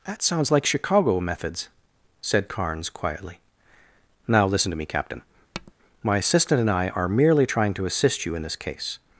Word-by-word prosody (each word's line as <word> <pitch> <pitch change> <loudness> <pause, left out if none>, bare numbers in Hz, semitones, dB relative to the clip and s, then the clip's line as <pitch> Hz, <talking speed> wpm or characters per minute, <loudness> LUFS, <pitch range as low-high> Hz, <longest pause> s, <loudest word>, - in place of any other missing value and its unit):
"That 200 +3 -8
sounds 155 -4 +2
like 145 -1 +4
Chicago 185 - +3
methods," 85 -1 -6 0.5
said - - 0
Carnes 80 0 -5
quietly. - - -8 0.9
"Now 110 -3 +5
listen 95 -1 +1
to - - -6
me, 80 -1 -7
Captain. - - -5 0.8
My 100 0 +2
assistant 155 - +3
and 110 -2 +1
I 90 -1 0
are 90 -1 -2
merely 140 - +5
trying 110 -4 0
to 95 0 -5
assist 90 - +1
you 85 0 -4
in 80 - -6
this 80 - -6
case. - - -7
100 Hz, 170 wpm, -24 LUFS, 90-145 Hz, 0.9 s, Now